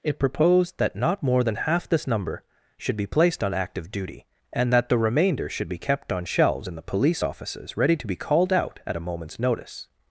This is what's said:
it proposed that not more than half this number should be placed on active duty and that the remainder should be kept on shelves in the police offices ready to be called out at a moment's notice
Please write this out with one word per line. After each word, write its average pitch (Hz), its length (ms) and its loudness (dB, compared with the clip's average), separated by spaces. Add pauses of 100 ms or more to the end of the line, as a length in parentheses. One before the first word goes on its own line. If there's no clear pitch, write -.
it 151 160 -2
proposed 175 580 4
that - 180 0
not 135 260 0
more 127 220 2
than 113 120 0
half 165 320 -2
this - 200 0
number 95 360 -2 (340)
should 110 200 -2
be 101 80 0
placed 165 380 2
on 98 100 -2
active 92 380 -4
duty 95 340 -8 (260)
and 123 220 0
that 123 160 2
the 123 80 4
remainder 117 500 2
should - 220 -6
be 85 80 -4
kept - 340 -4
on 90 140 -2
shelves 90 440 0
in 85 100 -8
the 80 60 -10
police 120 420 0
offices - 540 -6
ready 156 200 4
to 135 100 -8
be 151 100 -2
called 180 360 2
out - 340 -2
at 87 100 -4
a 85 40 -4
moment's 82 380 -6
notice 117 500 -4 (220)